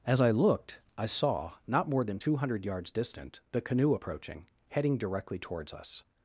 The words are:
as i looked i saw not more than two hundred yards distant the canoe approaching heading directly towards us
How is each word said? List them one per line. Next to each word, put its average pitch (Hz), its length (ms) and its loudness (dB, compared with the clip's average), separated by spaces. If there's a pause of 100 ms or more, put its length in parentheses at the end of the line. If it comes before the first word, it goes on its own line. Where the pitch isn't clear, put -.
as 127 140 4
i 120 120 6
looked 139 500 2 (140)
i 107 80 -4
saw 101 480 0 (160)
not 156 220 0
more 135 160 4
than 98 140 -4
two 151 180 0
hundred 123 280 -2
yards 92 280 -4
distant - 480 -4 (120)
the 120 100 0
canoe 131 340 2
approaching 82 520 -6 (220)
heading 143 300 0
directly 95 400 -4
towards 82 340 -8
us - 320 -10 (200)